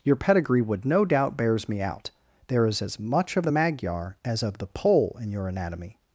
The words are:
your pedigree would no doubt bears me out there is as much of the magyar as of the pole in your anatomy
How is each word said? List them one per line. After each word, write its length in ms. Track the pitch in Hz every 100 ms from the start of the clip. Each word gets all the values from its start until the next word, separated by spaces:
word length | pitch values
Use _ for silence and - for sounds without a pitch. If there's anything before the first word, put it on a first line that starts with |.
your 120 | 139
pedigree 460 | 135 - 196 143 123
would 240 | 110 101
no 200 | 123 180
doubt 320 | 196 143 139 -
bears 320 | 117 110 -
me 120 | 104
out 300 | 95 - - _ _ _ -
there 180 | 123
is 160 | 113 -
as 180 | 98 -
much 380 | 110 147 180 190
of 100 |
the 80 | 165
magyar 680 | 151 165 143 85 85 87 -
as 200 | 123 113
of 140 | 110 98
the 80 | 98
pole 520 | - 208 180 101 -
in 100 | 110
your 160 | 101 95
anatomy 500 | 92 85 85 87 - _